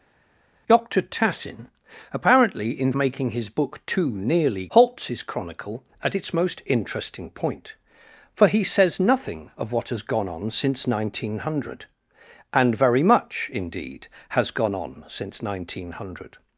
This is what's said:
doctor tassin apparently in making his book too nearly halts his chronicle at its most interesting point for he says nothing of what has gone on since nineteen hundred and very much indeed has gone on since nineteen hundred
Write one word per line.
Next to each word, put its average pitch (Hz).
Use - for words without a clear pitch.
doctor 226
tassin -
apparently 180
in 135
making 139
his 110
book -
too 170
nearly 107
halts -
his 120
chronicle 101
at 139
its -
most 175
interesting 110
point -
for 202
he 196
says 185
nothing 180
of 113
what 117
has 113
gone 110
on 87
since -
nineteen 107
hundred -
and 123
very 127
much -
indeed 85
has 120
gone 107
on 80
since -
nineteen 92
hundred -